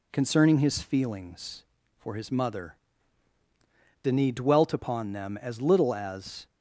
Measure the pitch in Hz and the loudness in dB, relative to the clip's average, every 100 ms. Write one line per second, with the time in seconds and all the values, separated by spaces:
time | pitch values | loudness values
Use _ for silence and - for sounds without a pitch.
0 | _ - 131 160 156 151 143 - - 135 | _ -2 2 6 6 6 2 -2 -2 -2
1 | 131 101 90 85 - - _ _ _ _ | -2 -6 -12 -14 -16 -16 _ _ _ _
2 | 117 107 107 127 123 104 85 _ _ _ | -10 -10 -4 -2 -2 -4 -12 _ _ _
3 | _ _ _ _ _ _ _ _ _ _ | _ _ _ _ _ _ _ _ _ _
4 | 139 131 135 120 127 147 160 143 - 117 | -2 0 0 0 4 4 4 0 -4 -6
5 | 107 101 98 101 123 110 143 185 131 104 | -6 -8 -8 -10 -10 -4 2 4 2 -2
6 | 101 95 - - - _ | -6 -10 -12 -18 -20 _